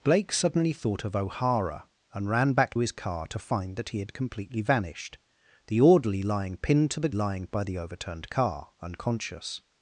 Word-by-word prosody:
Blake 180 +8 +4
suddenly 165 -2 +3
thought 110 -7 -3
of 105 - -5
O'Hara, 100 -3 -1 0.3
and 100 +1 -4
ran 130 +5 +4
back 130 -1 +4
his 120 -1 +1
car 80 -2 -6
to - - -6
find 95 -1 -4
that 115 - -6
he 110 - -4
had 100 +2 -9
completely 115 -3 -5
vanished, 105 - -1 0.5
the 110 +2 +1
orderly 125 - +7
lying 100 -2 -2
pinned 150 +7 +3
to - - -3
the 160 0 +1
lying 100 -3 -2
by 105 - -2
the 95 -2 -5
overturned 85 -1 -9
car, - - -1
unconscious. 95 +7 -5
105 Hz, 175 wpm, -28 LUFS, 95-130 Hz, 0.5 s, orderly